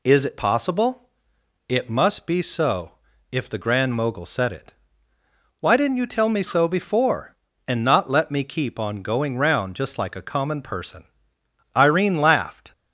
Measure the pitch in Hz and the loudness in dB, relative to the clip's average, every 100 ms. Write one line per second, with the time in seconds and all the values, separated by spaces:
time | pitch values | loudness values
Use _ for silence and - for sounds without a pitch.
0 | 127 139 131 - 104 117 - 175 240 - | 6 4 4 -2 0 0 0 0 0 -2
1 | _ _ _ _ _ _ - 127 123 117 | _ _ _ _ _ _ -4 -2 0 2
2 | 180 - - 180 - - 147 95 82 _ | 2 0 -4 -2 -2 -2 -2 -2 -6 _
3 | _ _ _ 127 - 110 110 127 131 117 | _ _ _ -6 -4 -6 0 0 0 0
4 | 113 104 87 - 123 85 - _ _ _ | -2 -4 -10 -2 -2 -4 -16 _ _ _
5 | _ _ _ _ _ _ 160 247 285 254 | _ _ _ _ _ _ 2 4 2 0
6 | 247 - 220 214 180 170 170 180 - 214 | -2 0 0 0 0 0 0 0 0 0
7 | 254 90 - _ _ _ - 120 120 160 | 0 -2 -8 _ _ _ -4 0 4 4
8 | 151 139 160 143 139 - 131 - 107 104 | 4 0 2 -4 -4 -4 -4 -4 -6 -6
9 | 95 120 147 123 147 139 95 92 135 - | -2 -2 -2 -2 0 0 -2 -6 -6 -4
10 | 95 92 - 139 139 147 - 92 - 82 | -6 -6 -6 -4 -4 -6 -6 -8 -8 -14
11 | - _ _ _ _ _ _ 127 143 170 | -20 _ _ _ _ _ _ 4 4 4
12 | 202 170 147 143 87 - - _ _ | 2 2 4 4 0 -12 -20 _ _